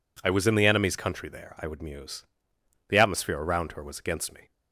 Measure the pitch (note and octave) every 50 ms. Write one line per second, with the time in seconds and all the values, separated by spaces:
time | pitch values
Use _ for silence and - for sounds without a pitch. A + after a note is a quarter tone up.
0 | _ _ _ - - F#2+ F#2 G2 F2 A2 G#2+ G#2+ G#2 G#2 G#2 G#2 G2+ F#2 - -
1 | - F#2+ F2+ - - - - - F2+ - - - - D#2 D#2 D2 D#2+ D#2 C#2+ C#2+
2 | C2+ - - - _ _ _ _ _ _ _ _ _ _ _ _ _ _ G2+ G2+
3 | A2 G#2 F2 - - - E2+ D2 D2+ E2+ F2 F2 E2+ D2+ - D#2 D2 C#2+ C#2+ -
4 | _ F2 E2+ D#2 - - - - - _ _ _ _ _